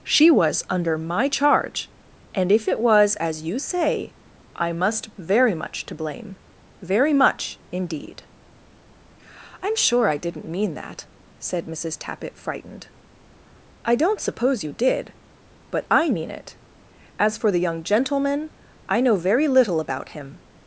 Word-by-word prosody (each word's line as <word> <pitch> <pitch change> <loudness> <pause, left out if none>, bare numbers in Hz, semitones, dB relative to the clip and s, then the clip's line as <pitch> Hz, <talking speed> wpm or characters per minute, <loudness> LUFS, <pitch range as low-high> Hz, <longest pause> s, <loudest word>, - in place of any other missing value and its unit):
She 315 +3 +7
was 160 - +3
under 170 -3 0
my 175 - -1
charge, 290 +1 +1 0.4
and 185 -1 +1
if 215 +1 +4
it - - +1
was 210 -3 +5
as 160 -1 -3
you 170 +10 -4
say 325 +3 -2 0.4
I 170 0 -2
must 210 +5 -1
very 205 +4 +3
much 160 - -7
to - - -9
blame, 190 +6 -8 0.4
very 215 - +2
much 275 -1 +2
indeed." 175 -4 -6 1.4
"I'm 425 +4 -2
sure 240 - +4
I 150 - +1
didn't 170 +2 -7
mean 175 +1 -3
that," - - -11 0.3
said 170 -2 -4
Missus 160 0 -5
Tappitt, - - -9
frightened. - - -9 1.0
"I 235 - +4
don't 360 - +1
suppose 250 - -1
you 150 - -6
did, 255 - -1 0.6
but - - -3
I 320 - +4
mean 170 - -2
it. - - -13 0.6
As 215 +1 +2
for 215 - +2
the 175 - +1
young 165 -2 -2
gentleman, 280 - 0 0.4
I - - +2
know 250 -4 +4
very 205 - +2
little 250 - +4
about 160 - -5
him. 140 -3 -13
205 Hz, 150 wpm, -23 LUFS, 170-260 Hz, 1.4 s, She